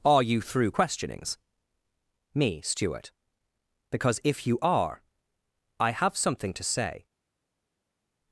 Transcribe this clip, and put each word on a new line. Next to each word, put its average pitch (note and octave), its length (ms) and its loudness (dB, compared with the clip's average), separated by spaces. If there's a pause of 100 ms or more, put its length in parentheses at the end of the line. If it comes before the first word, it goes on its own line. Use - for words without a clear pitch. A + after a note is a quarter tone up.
"Are C#3+ 200 6
you A#2 180 2
through A#2 300 0
questionings - 680 -2 (960)
me, A2 280 0
Stuart? - 500 -4 (800)
Because B2 320 0
if D3 240 0
you A#2+ 140 0
are... A2+ 400 0 (800)
I A#2 120 2
have F#3 240 -2
something A2 380 -2
to - 100 -10
say." - 420 -4 (1300)